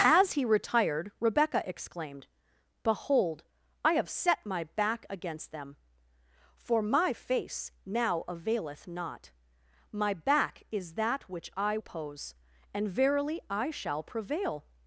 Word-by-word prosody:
As 370 +4 +8
he 280 -4 +1
retired, 210 -5 +3
Rebekah 295 +7 +4
exclaimed, 155 -6 -8 0.6
'Behold 220 - +2 0.4
I - - +7
have - - +1
set 350 - +2
my 185 -5 -2
back 210 +7 -1
against 175 -5 -6
them, 145 -2 -10 0.8
for 230 -2 +1
my 280 +12 +3
face - - -2
now 200 -4 +1
availeth 175 -3 -3
not. 175 - -7 0.6
My 210 -1 0
back 280 - +2
is 185 -6 -4
that 225 +4 -1
which 175 -3 -8
I 210 +2 +1
oppose, 150 - -7 0.4
and 205 +1 0
verily 285 - +2
I 215 +8 0
shall 155 - -3
prevail.' 225 - -3
210 Hz, 125 wpm, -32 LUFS, 165-240 Hz, 0.8 s, As